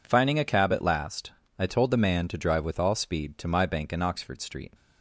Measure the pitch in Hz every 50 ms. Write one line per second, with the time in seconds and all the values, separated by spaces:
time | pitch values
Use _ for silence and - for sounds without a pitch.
0 | _ - - 120 131 139 147 151 143 - - 101 98 92 92 - - 87 82 73
1 | 73 76 - - - - - _ _ _ _ - 95 90 - 117 123 131 127 120
2 | 107 95 90 87 85 85 - 85 - 87 80 80 78 80 - - 87 95 104 -
3 | - _ 87 78 73 73 73 - - 85 85 90 92 80 - 78 78 - 82 85
4 | 90 90 85 - - - - - - - - 69 - - - _ _ _ _ _